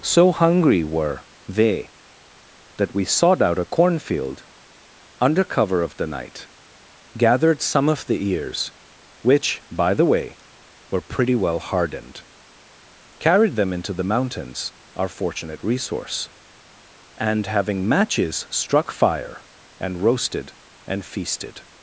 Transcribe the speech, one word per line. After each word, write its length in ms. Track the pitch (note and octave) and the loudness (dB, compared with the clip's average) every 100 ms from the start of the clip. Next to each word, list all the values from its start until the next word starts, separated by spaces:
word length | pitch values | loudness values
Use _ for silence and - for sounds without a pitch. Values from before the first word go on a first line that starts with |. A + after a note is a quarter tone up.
So 300 | - - F3+ | 2 4 4
hungry 520 | E3 E3 F3 D#3+ F#2+ | 4 2 4 4 4
were 420 | D#2 D#2+ D2+ C2+ - - - | 2 -2 -2 -4 -12 -18 -6
they, 440 | G2 A2+ E2+ - - - - - - - - - - | 2 2 2 -6 -18 -20 -20 -20 -20 -20 -20 -20 -4
that 160 | G2 | -2
we 120 | G2+ | -2
sought 360 | F#2+ - E3+ E3+ | -2 2 2 4
out 180 | F#2+ F2 | 2 0
a 60 | |
cornfield, 800 | F2 - F3+ E3 - D#2+ C2 C2+ - - - - - - - - | -2 2 2 2 -4 -4 -4 -10 -18 -20 -20 -20 -20 -20 -20 -2
under 220 | C3 D#3+ | 0 2
cover 400 | F#3 - G2+ F#2 | 0 0 2 2
of 140 | E2 - | -2 -4
the 100 | E2 | -6
night, 400 | C#2 B1 - - - - - - - - A2 | -6 -12 -16 -20 -20 -20 -20 -20 -20 -20 2
gathered 440 | A2+ B2+ D#3+ D3+ | 4 6 4 2
some 280 | - D3 C#3+ | 0 2 2
of 180 | D3+ - | 0 -2
the 180 | G2 G2 | -2 0
ears, 440 | F2 C#2 - - - - - - - | -2 -4 -8 -10 -12 -20 -20 -20 -2
which, 380 | A#2+ C#3+ - - - | 2 4 2 -8 -8
by 240 | F2 F2 | 0 0
the 100 | G#2 | 2
way, 320 | E3 G2 C2 - - - - - - | 2 2 -2 -14 -20 -20 -20 -20 -6
were 120 | F#2+ | -6
pretty 340 | - - B2 | -4 -2 0
well 240 | B2 F2+ E2 | 2 0 -2
hardened, 640 | - F#2 E2 C#2 A#1 - - - - - - - - - - - | -2 -2 -2 -4 -14 -20 -20 -20 -20 -20 -20 -20 -20 -20 -20 -2
carried 380 | D#3+ F#3+ A3 A2 | 2 4 2 2
them 160 | F#2+ | -2
into 200 | F2+ E2+ | -2 -4
the 120 | F2 | -4
mountains, 680 | F#2 A2+ C3 F#2+ B1+ B1 - - - | -2 0 -2 -6 -10 -10 -12 -14 -14
our 140 | - F#2+ | -6 -6
fortunate 540 | - F2+ - D#2+ D#2 | -4 -6 -6 -10 -6
resource, 640 | G#2 B2+ - C#2 - - - - - - - - - - - - | -4 -4 -4 -6 -6 -10 -10 -16 -20 -20 -20 -20 -20 -20 -20 -4
and, 300 | G#2+ G#2+ G2 | -2 0 0
having 400 | G#2 G2 G2 F#2+ | 0 0 -2 0
matches, 600 | D3+ G#3+ - E2+ - - | 2 2 0 -2 -4 -6
struck 440 | - - C#3+ - | -8 2 0 0
fire, 540 | - G#2 D#2 A#1+ - - - - - | 0 2 2 -6 -14 -20 -20 -20 -8
and 200 | F#2 F2+ | -6 0
roasted 520 | G#2 B2+ - D#2 C#2 - - - - | 0 0 -2 -6 -8 -20 -20 -20 -8
and 180 | G2 | -8
feasted. 580 | F#2 - F2 - A1+ - - - | -6 -8 -6 -8 -10 -14 -20 -20